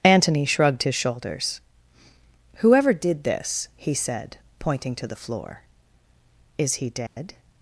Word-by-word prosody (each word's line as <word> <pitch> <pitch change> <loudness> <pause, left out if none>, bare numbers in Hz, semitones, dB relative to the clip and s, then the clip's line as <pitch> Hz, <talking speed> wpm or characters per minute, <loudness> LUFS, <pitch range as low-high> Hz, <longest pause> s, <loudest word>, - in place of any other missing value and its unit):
Antony 180 -6 +7
shrugged 140 -3 +3
his 135 -3 0
shoulders. 125 -1 -3 1.0
"Whoever 255 +3 +7
did 170 -3 -2
this," - - -2
he - - -4
said, - - -4 0.2
pointing 130 -4 -3
to 120 - -8
the 110 - -10
floor. - - -10 0.9
"Is 145 -3 +1
he 130 -3 -4
dead?" 120 -1 -10
145 Hz, 125 wpm, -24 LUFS, 125-175 Hz, 1.0 s, Antony